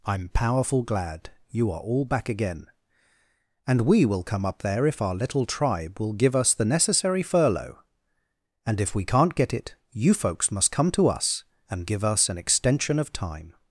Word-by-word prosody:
I'm 95 -4 -5
powerful 130 +4 0
glad 90 -9 -6 0.2
you 115 0 -1
are - - -7
all 125 +7 -2
back 125 -3 -3
again; 105 -9 -5 1.0
and 125 -2 +2
we 195 - +5
will 100 -8 0
come 100 0 -4
up 95 - -6
there 105 +8 0
if 155 - -2
our 105 -4 -2
little 125 +6 -2
tribe 100 - -3
will 110 0 -4
give 130 +5 +2
us 130 -2 +5
the 115 - -1
necessary 185 - +3
furlough; 170 -4 0 0.8
and 110 -2 -2
if 100 0 -3
we 100 -3 -3
can't - - +3
get - - 0
it, - - -7 0.2
you - - +3
folks - - -1
must 100 -2 +3
come 145 +5 +1
to 185 -1 +4
us - - 0 0.3
and 90 -3 -8
give 105 -1 -4
us 105 -2 +4
an 100 - -6
extension 135 - +2
of 150 -2 -3
time. 80 -3 -10
110 Hz, 190 wpm, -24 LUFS, 95-135 Hz, 1.0 s, we